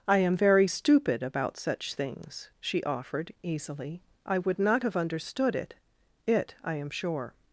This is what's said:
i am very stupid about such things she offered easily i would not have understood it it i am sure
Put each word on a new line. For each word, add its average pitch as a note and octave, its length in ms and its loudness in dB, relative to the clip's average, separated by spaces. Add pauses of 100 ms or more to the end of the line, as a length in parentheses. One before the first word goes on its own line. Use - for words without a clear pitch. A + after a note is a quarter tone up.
i G3+ 100 6
am F#3 180 4
very G3 320 6
stupid A#3 600 4
about C3+ 320 -4
such - 380 -6
things - 580 -8 (100)
she - 240 -4
offered C#3+ 480 -4 (100)
easily D3+ 600 -6 (240)
i F#3+ 120 0
would F#3 200 0
not G#3+ 260 2
have A3 140 -2
understood E3+ 580 -2
it - 220 -6 (500)
it A3+ 380 0
i D#3+ 100 -4
am D3 160 -6
sure D3+ 460 -6 (160)